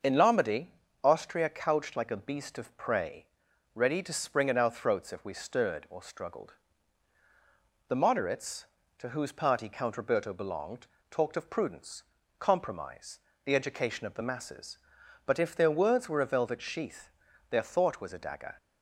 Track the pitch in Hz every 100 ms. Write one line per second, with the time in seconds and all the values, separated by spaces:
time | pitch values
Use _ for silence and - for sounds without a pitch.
0 | 139 135 208 233 113 110 170 _ _ _
1 | 135 156 - 175 156 - - 151 - 131
2 | 113 104 - 143 - - 113 - - 107
3 | 80 71 _ _ _ _ _ 110 127 170
4 | 185 160 - 143 139 123 120 120 123 95
5 | - 90 101 92 - 131 107 78 - 87
6 | - - 87 - - - _ _ _ _
7 | _ _ _ _ _ _ _ _ _ 127
8 | 190 240 92 117 - - - _ _ _
9 | 123 147 143 - 151 123 110 - 120 113
10 | 107 113 101 90 98 82 76 - - _
11 | _ - 151 170 - - 170 85 - -
12 | _ _ _ _ - 180 151 90 69 62
13 | - - _ _ - 139 135 - 120 -
14 | 107 104 117 127 - - - - _ _
15 | - - - 135 165 - 160 151 208 247
16 | 240 151 131 131 117 117 - - 143 -
17 | - _ _ - _ 117 110 - 180 -
18 | 92 90 78 69 - - _ _